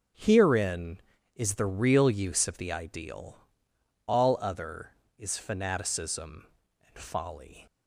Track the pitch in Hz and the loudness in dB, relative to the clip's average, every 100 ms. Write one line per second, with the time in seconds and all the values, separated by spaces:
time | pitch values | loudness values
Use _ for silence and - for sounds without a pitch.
0 | _ _ - 220 185 117 98 87 85 92 | _ _ 6 8 8 6 2 -2 -8 -10
1 | _ _ _ - 104 98 101 95 127 135 | _ _ _ -4 -4 0 -2 2 4 6
2 | 135 101 95 85 - - 90 82 82 87 | 4 2 -2 -2 -2 -4 -8 -8 -8 -12
3 | 78 50 90 - _ _ _ _ _ _ | -12 -12 -14 -20 _ _ _ _ _ _
4 | - 120 127 123 101 92 80 82 - _ | -2 2 4 2 -2 -6 -10 -12 -16 _
5 | _ _ 104 - - 98 95 92 95 - | _ _ -8 -8 -6 -4 -2 -4 -4 -6
6 | 82 - 80 - - _ _ _ _ - | -6 -8 -10 -16 -20 _ _ _ _ -20
7 | - - 85 76 - - - _ | -8 -6 -6 -12 -18 -20 -20 _